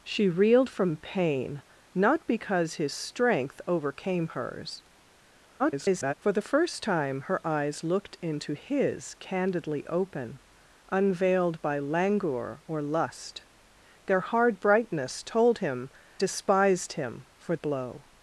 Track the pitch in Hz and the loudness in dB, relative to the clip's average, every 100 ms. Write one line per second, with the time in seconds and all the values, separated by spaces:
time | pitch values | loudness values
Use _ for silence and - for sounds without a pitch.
0 | - - 196 170 214 240 262 - 185 156 | -6 2 2 6 6 8 6 0 0 0
1 | - 196 170 135 - 143 - - _ 180 | -4 0 0 0 -2 -8 -14 -20 _ 0
2 | 202 330 - 226 - 185 165 - 143 - | 2 2 0 -4 0 0 0 -2 -4 -4
3 | - - 240 175 135 - - 175 143 - | -10 0 2 2 -2 -8 -4 -2 -2 -6
4 | 196 180 165 139 117 - - - - _ | -4 -2 -4 -6 -8 -8 -12 -14 -18 _
5 | _ _ _ _ - - 285 139 - 185 | _ _ _ _ -20 -2 -2 0 0 0
6 | - - 208 202 - 277 349 - - 170 | -2 0 0 0 0 0 0 -2 -2 0
7 | 139 135 135 190 165 151 147 147 165 190 | 0 -4 -4 -4 0 0 -2 -4 -2 -2
8 | - - 170 147 - 147 - 285 170 - | -4 -8 -6 -4 -6 -8 -4 0 0 -2
9 | - - - 185 185 180 151 147 - 170 | -10 -16 -6 -2 0 -2 -4 -6 -4 -4
10 | 185 151 117 135 - - - _ - 190 | -2 -6 -10 -12 -20 -20 -20 _ -4 2
11 | 196 175 185 185 175 165 151 143 143 165 | 2 2 2 4 2 0 -2 -2 -2 0
12 | 190 208 185 123 107 110 - 156 147 160 | 2 2 0 -2 -4 -10 -6 -4 -2 0
13 | 127 - - - - - - - - - | -2 -6 -16 -16 -20 -20 -20 -20 -20 -14
14 | - 190 180 226 240 202 208 208 233 160 | 0 0 2 4 4 4 4 4 2 -4
15 | 131 - - 226 240 226 170 123 131 - | -4 -8 -4 4 4 4 -2 -4 -8 -16
16 | - - 190 - - 190 196 180 - - | -20 -4 -4 -2 2 4 4 4 -2 -6
17 | 127 123 - _ - 170 151 139 127 - | -6 -8 -16 _ -6 -4 -2 -4 -6 -12
18 | - _ | -18 _